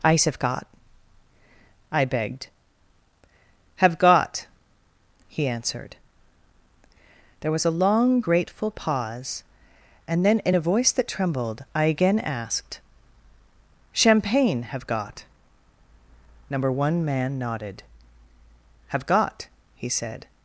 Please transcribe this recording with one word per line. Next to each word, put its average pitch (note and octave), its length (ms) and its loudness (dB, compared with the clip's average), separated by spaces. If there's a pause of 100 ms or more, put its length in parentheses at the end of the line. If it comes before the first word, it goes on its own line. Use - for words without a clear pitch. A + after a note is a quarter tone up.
"Ice, D#3+ 220 4
have D3 140 -2
got?" B2+ 260 -2 (1300)
I D3 140 2
begged. B2 420 -6 (1300)
"Have F3 240 2
got," - 480 4 (800)
he D3 200 -2
answered. - 480 -6 (1500)
There D3+ 100 -2
was D#3 140 -2
a E3 120 0
long, A3+ 440 4
grateful G3 540 0
pause, B2+ 720 -6 (640)
and E3+ 180 0
then G#3+ 160 4
in F3+ 140 2
a E3 160 2
voice A#3 220 2
that - 160 -2
trembled, B2+ 560 -4 (100)
I D#3 120 2
again F#3 340 2
asked, - 600 -6 (1120)
"Champagne, A3 720 2
have B2 220 -10
got?" A2 380 -6 (1300)
Number C3+ 220 0
One D3+ 320 0
man C3+ 340 -2
nodded. A2+ 460 -6 (1040)
"Have C3+ 180 -4
got," - 420 0 (280)
he B2 140 -8
said. - 360 -8 (180)